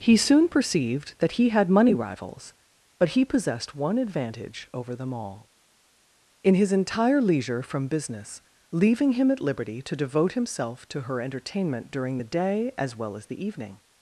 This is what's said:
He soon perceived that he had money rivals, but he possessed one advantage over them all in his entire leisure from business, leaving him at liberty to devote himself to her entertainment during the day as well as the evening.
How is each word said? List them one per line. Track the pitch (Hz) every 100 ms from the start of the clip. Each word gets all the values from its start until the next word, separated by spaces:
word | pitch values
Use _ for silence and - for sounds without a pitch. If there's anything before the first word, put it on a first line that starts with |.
He | - 226
soon | - 285 330
perceived | 302 - 165 120 131 - -
that | 165
he | - 240
had | 220 180
money | 190 240
rivals, | 151 104 98 92 - - _ _ _ _ _
but | 170
he | 254
possessed | 262 262 165 117 -
one | 143 147 226
advantage | 240 165 117 113 - - -
over | 127 120
them | 123 131
all | 120 101 98 110 _ _ _ _ _ _ _ _ _
in | 196
his | 185 202
entire | 196 185 220 233 285
leisure | 220 151 123 120
from | 127 143 135
business, | 156 147 107 107 - _ _ _
leaving | 165 208 240 285
him | 247 269
at | 269
liberty | 143 131 107 113
to | - 143
devote | 139 147 180
himself | 254 240 - 120 123 -
to | 151
her | 123 127
entertainment | 127 131 - 202 180 120 -
during | 139 127 131
the |
day | 113 170 190 208 240 -
as | 135 113
well | 110 104
as | -
the | -
evening. | 202 202 104 95 _ _